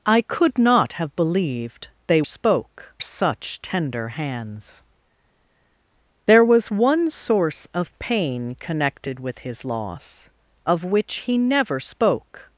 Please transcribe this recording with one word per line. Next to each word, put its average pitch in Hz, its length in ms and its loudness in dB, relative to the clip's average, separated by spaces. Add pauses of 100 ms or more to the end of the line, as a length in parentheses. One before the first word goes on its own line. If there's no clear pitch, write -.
I 226 160 4
could - 360 0
not 240 360 4
have 160 220 -6
believed 160 720 -2 (180)
they 165 160 4
spoke - 760 -2
such - 600 -4
tender 120 480 -4
hands." 113 760 -8 (1400)
There 226 180 8
was 233 280 4
one 277 380 2
source 190 640 -2
of 175 260 -4
pain 123 560 -4
connected 143 640 -4
with 127 200 -8
his 123 260 -10
loss, 110 640 -8 (360)
of 170 180 2
which 202 320 0
he 247 220 -2
never 247 420 0
spoke. - 800 -2